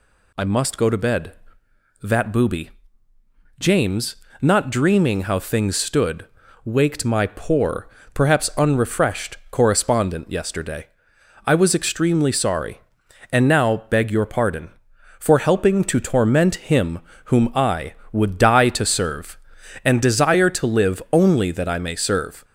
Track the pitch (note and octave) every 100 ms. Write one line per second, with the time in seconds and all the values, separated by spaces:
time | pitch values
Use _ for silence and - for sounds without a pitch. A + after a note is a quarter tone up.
0 | _ _ _ - G2 A2 C3+ - A2+ A2
1 | A2+ G#2 E2 - - _ _ _ _ _
2 | G2+ A2+ A2 A2 A#2+ E2+ D#2+ - _ _
3 | _ _ _ _ _ _ E3 G3 G#2 G2+
4 | - - - - C#3 G3+ C#3 A#2 D#3+ G3+
5 | D#3 G2 F#2+ F#2+ - A2+ G#2 - - D3
6 | F#2 D#2+ - _ _ - A#2 B2 D3 -
7 | A#2 A2 G2+ - - D#3 F2+ - - -
8 | - - C#3+ D3+ - - D3+ C3+ A2+ -
9 | C#3+ - - - - - A#2 G2+ - A#2+
10 | F#2+ E2 - F2 - F2 D#2 D2+ - _
11 | _ _ _ - - D#3+ F#3 E3+ - -
12 | E3 E3 C#3+ - A2 E2+ A#1 - _ _
13 | _ - - B2 C3 D#3 A#2 A2 - A2+
14 | A2+ G#2+ G#2+ - A2+ E2 E2 _ _ _
15 | - - - D3+ - F#3 F#3+ G3 F3+ B2
16 | - C3 A2 C#3 F3+ - - C#3+ E2+ E2
17 | - - - B2 A#2 C3 C3 E2 D2 -
18 | - G#2+ G#2+ F#2 A2+ B2 B2 - G#2+ -
19 | F2 D2 - - - - - - C3 B2
20 | B2 A2+ D3 F3 F3+ F3+ B2+ A2 F#2+ F#2
21 | - D#3+ F#3+ C#3+ F#2+ F2 F2 E2+ E2+ E2+
22 | - F#2+ - - _